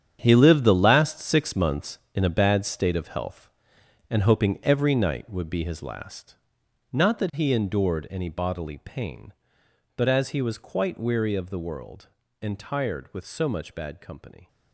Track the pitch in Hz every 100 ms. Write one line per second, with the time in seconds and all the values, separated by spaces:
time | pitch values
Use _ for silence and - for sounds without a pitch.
0 | _ _ 120 120 147 151 117 92 101 135
1 | 156 - - 156 - 101 82 71 - -
2 | _ - 92 87 101 101 98 - 92 85
3 | 78 - - - _ _ _ _ _ _
4 | _ 110 98 110 98 95 - 143 143 131
5 | 92 62 - 92 80 85 82 78 69 50
6 | - - - _ _ _ _ _ _ 127
7 | 190 233 185 139 147 120 98 101 95 80
8 | - 95 87 80 90 87 78 73 - -
9 | 101 58 52 _ _ _ _ _ _ -
10 | 123 131 135 143 123 110 - - 95 -
11 | 117 117 110 98 90 95 85 73 - 107
12 | - _ _ _ 107 98 - 143 127 76
13 | 65 92 - - 156 92 - - 78 76
14 | - 71 - 50 90 _ _